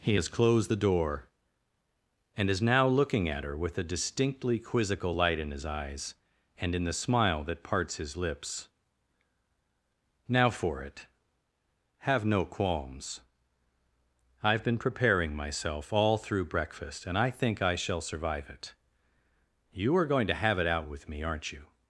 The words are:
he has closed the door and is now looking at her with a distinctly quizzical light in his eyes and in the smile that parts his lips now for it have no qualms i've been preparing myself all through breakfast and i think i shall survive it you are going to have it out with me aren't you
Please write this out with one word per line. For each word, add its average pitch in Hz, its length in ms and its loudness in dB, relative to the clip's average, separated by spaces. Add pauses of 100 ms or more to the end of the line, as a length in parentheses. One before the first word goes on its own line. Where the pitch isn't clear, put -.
he 110 120 4
has 98 160 2
closed 117 400 4
the 107 180 0
door 80 420 2 (1080)
and 98 140 2
is 95 100 0
now 127 260 6
looking 131 400 2
at 71 160 -2
her 71 140 -6
with 82 220 -2
a 87 140 -4
distinctly 127 640 -2
quizzical 101 520 0
light 85 300 2
in 73 120 -6
his 69 120 -8
eyes 73 520 -8 (420)
and 90 180 -2
in 90 80 0
the 85 80 0
smile 98 520 2
that 82 200 -6
parts 92 320 -2
his 76 220 -8
lips - 500 -6 (1600)
now 123 220 6
for 73 320 -2
it - 240 -14 (920)
have 127 260 0
no 104 180 4
qualms 73 800 -4 (1200)
i've 107 220 2
been 117 120 2
preparing 90 560 2
myself 76 600 -6
all 107 240 4
through 92 340 -2
breakfast - 540 -6
and 90 120 -2
i 123 120 2
think 113 320 -2
i 90 140 2
shall 87 260 -4
survive 78 480 -6
it - 240 -16 (960)
you 110 240 0
are 180 100 2
going 135 220 2
to 85 140 0
have 107 160 4
it 87 80 2
out 82 240 0
with 73 180 -12
me 76 160 -8
aren't 80 300 -4
you 76 140 -18 (220)